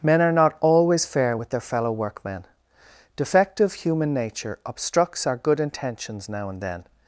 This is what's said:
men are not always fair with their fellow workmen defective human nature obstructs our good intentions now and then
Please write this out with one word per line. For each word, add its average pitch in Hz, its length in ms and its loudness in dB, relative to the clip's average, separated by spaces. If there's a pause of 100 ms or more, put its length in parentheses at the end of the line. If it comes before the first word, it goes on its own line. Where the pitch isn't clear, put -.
men 156 180 4
are 170 100 4
not 160 300 4
always 170 440 4
fair 123 320 0
with 113 160 -8
their 120 100 -4
fellow 117 300 -2
workmen 101 540 -6 (720)
defective 190 560 2
human 156 400 -2
nature 113 520 -6
obstructs - 640 -2
our 127 100 0
good 151 220 2
intentions 120 720 -8
now 104 200 -6
and 95 120 -10
then 90 240 -6 (240)